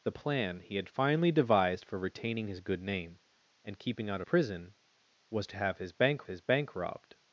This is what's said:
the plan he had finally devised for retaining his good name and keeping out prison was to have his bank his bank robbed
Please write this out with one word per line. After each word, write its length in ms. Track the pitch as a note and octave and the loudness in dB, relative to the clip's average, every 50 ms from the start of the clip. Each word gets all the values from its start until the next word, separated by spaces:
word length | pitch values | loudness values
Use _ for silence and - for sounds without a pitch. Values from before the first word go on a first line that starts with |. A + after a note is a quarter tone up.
| _ | _
the 80 | A2+ | -6
plan 520 | G#2 - - D3 C#3+ C3+ A2 F#2 F2 F#2 | -6 -4 -4 0 0 0 0 0 -2 -8
he 160 | F#2 - G2 | -8 -4 -4
had 100 | G2 F#2 | -4 -4
finally 440 | - _ - C3+ C#3 D3+ D#3+ E3+ F3 | -4 _ 0 2 2 4 4 2 4
devised 520 | D#3 D#3+ C3 A2+ A2 G2 F#2 F2+ F2+ - - | 4 4 6 6 6 6 6 4 0 -2 -6
for 160 | - - F#2+ | -8 -6 -4
retaining 480 | F#2 F#2+ _ - - A2+ A2+ A2+ A2 | -4 -4 _ -4 -6 -4 -4 -4 -4
his 140 | G2+ F#2+ F2 | -6 -6 -8
good 200 | F2 - F#2+ F2 | -2 -2 -2 -2
name 380 | F#2 G2 G2+ F#2 E2+ E2+ E2+ - _ _ _ _ _ _ _ _ _ | 0 -4 -2 -4 -4 -8 -14 -20 _ _ _ _ _ _ _ _ _
and 140 | G#2+ G2+ _ | -12 -12 _
keeping 300 | - - A2+ - A2 G#2 | -6 -6 -4 -4 -4 -4
out 120 | G2 F#2 - | -4 -4 -2
prison 520 | - - F3 D3+ A2 G2 E2+ F2 F#2 - _ _ _ _ _ _ _ _ _ _ _ | 2 2 2 2 0 -4 -8 -10 -14 -20 _ _ _ _ _ _ _ _ _ _ _
was 180 | A2 A2 G#2 | -4 -4 -4
to 100 | - - | -4 -4
have 220 | F#2+ G2+ F#2+ F#2 - | -2 -2 -2 0 -2
his 140 | F#2+ F2+ - | -8 -10 0
bank 340 | _ B2 C3+ D3 C3+ - | _ 4 4 4 0 -4
his 140 | - F#2 F2 | -12 -12 -8
bank 340 | _ - B2+ C#3+ D3 - - | _ 2 2 2 2 -4 -4
robbed 420 | F#2+ F2 - - - _ _ - _ _ _ | -4 -4 -4 -4 -8 _ _ -20 _ _ _